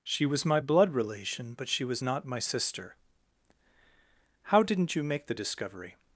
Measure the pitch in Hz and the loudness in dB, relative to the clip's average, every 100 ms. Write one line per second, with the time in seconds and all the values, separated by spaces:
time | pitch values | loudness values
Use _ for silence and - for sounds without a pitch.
0 | - - 143 143 165 151 143 160 196 135 | -6 0 0 0 2 2 4 4 6 4
1 | 107 104 98 - 117 120 127 - 127 120 | -2 -4 -8 -8 -10 -10 -6 -4 -2 -2
2 | 127 135 131 123 - 123 - - 92 - | -2 -2 -4 -6 -4 -2 -4 -6 -14 -18
3 | _ _ _ _ _ _ _ _ _ _ | _ _ _ _ _ _ _ _ _ _
4 | _ _ _ _ - 208 214 190 175 165 | _ _ _ _ 4 6 6 2 2 0
5 | 147 147 - - 104 - 101 95 90 - | 0 -2 -2 -4 -4 -6 -8 -8 -14 -16
6 | _ | _